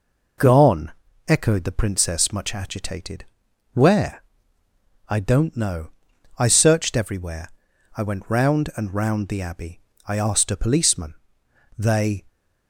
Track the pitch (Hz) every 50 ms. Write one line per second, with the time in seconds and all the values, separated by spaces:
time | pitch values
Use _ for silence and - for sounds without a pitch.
0 | _ _ _ _ _ _ _ _ - 127 123 139 147 131 95 78 78 78 - _
1 | _ _ _ _ _ - 160 - - 117 107 95 87 95 - - - 104 95 -
2 | - - 85 80 - - 104 101 - - - 98 95 - - 98 - - 87 87
3 | - - 90 - - - _ _ _ _ _ _ _ _ _ 120 131 170 208 196
4 | 104 69 - - _ _ _ _ _ _ _ _ _ _ _ _ _ _ _ _
5 | _ - 104 107 92 - 123 135 160 160 _ 120 110 101 90 82 80 - _ _
6 | _ _ _ _ _ - - - 127 117 - - - 156 160 165 - - - 120
7 | 104 - 101 95 87 87 80 80 87 - - _ _ _ _ _ _ _ - -
8 | 107 101 101 95 - - 110 120 131 143 151 151 151 147 - - 110 98 95 104
9 | 107 110 110 107 101 92 107 98 92 87 87 - 85 85 87 - _ _ _ _
10 | _ - 104 104 107 110 101 - - - 104 - - 113 131 165 165 - - -
11 | 82 78 - _ _ _ _ _ _ _ _ _ _ _ - - 101 113 110 107
12 | 107 107 104 95 _ - _ _ _ _ _ _ _